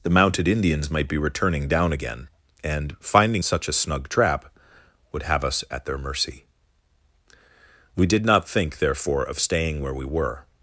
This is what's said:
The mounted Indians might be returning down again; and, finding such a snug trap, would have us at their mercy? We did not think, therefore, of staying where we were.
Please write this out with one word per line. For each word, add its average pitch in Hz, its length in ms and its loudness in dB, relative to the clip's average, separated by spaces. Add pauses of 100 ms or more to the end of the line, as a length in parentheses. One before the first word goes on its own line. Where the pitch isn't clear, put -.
The 87 60 -2
mounted 92 380 4
Indians 85 420 2
might 78 180 -2
be 76 120 -4
returning 76 480 -2
down 80 260 0
again; 64 380 -8 (340)
and, 73 380 -6
finding 107 420 4
such - 260 -2
a 73 60 -4
snug 71 380 -4
trap, 76 400 0 (600)
would - 120 -8
have 76 200 0
us 67 280 -4
at 65 160 -8
their 71 100 -4
mercy? 69 480 -6 (1500)
We 92 100 6
did 107 200 4
not 104 200 4
think, 85 320 -2
therefore, 69 440 0
of 67 180 -6
staying 80 400 -2
where 67 140 -4
we 67 100 -6
were. 67 400 -4 (180)